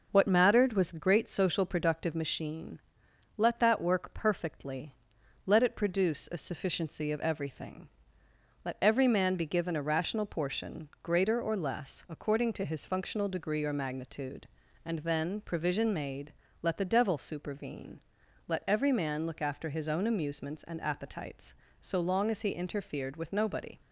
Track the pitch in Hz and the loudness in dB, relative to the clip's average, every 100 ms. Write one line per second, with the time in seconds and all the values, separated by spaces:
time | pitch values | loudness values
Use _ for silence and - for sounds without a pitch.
0 | _ 196 196 180 185 226 254 202 180 160 | _ 4 6 6 8 6 4 2 0 0
1 | 185 208 - - 190 - 185 175 165 156 | 4 4 2 2 2 2 0 2 0 0
2 | 170 160 160 - 156 160 - 160 _ _ | -2 -2 -2 -4 -4 -6 -10 -12 _ _
3 | _ _ _ - 226 233 233 226 170 180 | _ _ _ 0 0 4 2 4 2 0
4 | - - 214 196 160 - 139 135 143 _ | -2 0 0 2 -4 -6 -8 -8 -10 _
5 | _ _ - - - 214 247 - 202 185 | _ _ -20 -12 2 4 4 0 -2 2
6 | 185 147 - 165 - 170 180 - 160 - | 0 0 -4 -6 -6 -4 -4 -2 -4 -4
7 | 151 151 160 156 139 - - - 165 _ | -4 -2 -2 -2 -6 -8 -14 -14 -20 _
8 | _ _ _ _ _ _ 180 - 208 220 | _ _ _ _ _ _ -10 2 2 6
9 | 262 214 185 185 160 175 170 160 143 156 | 4 4 2 0 0 0 2 -2 2 0
10 | 156 220 208 - 143 - - - 151 - | 0 -2 -2 -2 -2 -4 -8 -10 -12 -14
11 | - 170 190 233 220 214 151 117 139 - | 0 2 4 0 0 -2 -2 -4 -8 -12
12 | - 165 - 220 233 - 156 156 - 185 | -10 -6 0 2 2 -2 -4 -4 -2 -4
13 | - 214 202 180 156 151 147 143 135 131 | -2 -2 -2 -2 -2 -2 0 -2 -2 -6
14 | 127 - 131 - - - _ - - 165 | -8 -8 -8 -10 -16 -20 _ -14 -6 -4
15 | 160 160 160 208 - 170 170 180 226 180 | 0 0 0 -4 -4 -2 0 2 0 0
16 | 143 135 147 - _ _ 165 160 185 226 | -2 -6 -10 -16 _ _ -4 -2 2 4
17 | 220 151 - 147 - 143 135 - - - | 4 0 -2 -6 -6 -8 -8 -10 -12 -16
18 | _ _ _ _ - 165 - 208 277 240 | _ _ _ _ -4 -2 0 2 4 2
19 | 156 151 165 156 147 135 156 156 151 160 | 0 -2 -4 -2 -4 -4 -4 -4 -2 0
20 | 214 214 147 143 143 156 - 165 - 143 | 0 0 -2 -4 -8 -8 -8 -6 -4 -6
21 | 139 - - - - - _ _ - 185 | -8 -10 -10 -12 -14 -16 _ _ -2 0
22 | 175 190 214 214 202 - 180 208 - 143 | 2 2 0 0 -2 -2 -2 -4 -4 -4
23 | 135 160 165 202 214 151 - - _ | -4 -6 -4 0 0 -2 -8 -16 _